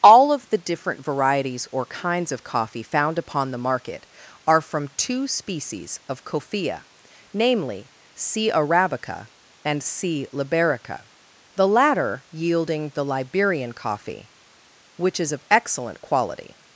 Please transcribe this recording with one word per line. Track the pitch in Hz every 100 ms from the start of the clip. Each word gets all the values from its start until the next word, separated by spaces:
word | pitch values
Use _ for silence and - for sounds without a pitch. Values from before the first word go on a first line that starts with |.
All | 202 233 285
of | 285 -
the | 208
different | 170 165 - -
varieties | 139 139 135 139 135 123 -
or | 131
kinds | 123 - 175 175 170
of | 131
coffee | - 120 110 120
found | 110 151 151 165
upon | - 147 135
the | 123
market | 127 127 - 85 - - - - -
are | 160
from | 156 156 143 -
two | - 247 269
species | - - 170 - 98 82 - -
of | 131
Coffea; | - 156 - 208 151 82 - _ - - -
namely, | 202 240 240 135 98 113 _ _
C. | - - 220 220
Arabica | 165 147 170 185 135 - 87 110 _ _ _
and | 151 147
C. | - - 185 156 131
Liberica; | 139 139 165 165 127 - - - _ _ _ _
the | - 190
latter | 220 294 226 120 117 _
yielding | 160 170 165 160 156 151
the | 147
Liberian | 139 135 131 185 202 165 120
coffee, | 117 113 104 - - - _ _ _ _ _ _
which | - 180 -
is | 156
of | 147 _
excellent | 220 - - 120 -
quality. | - 139 104 - - - _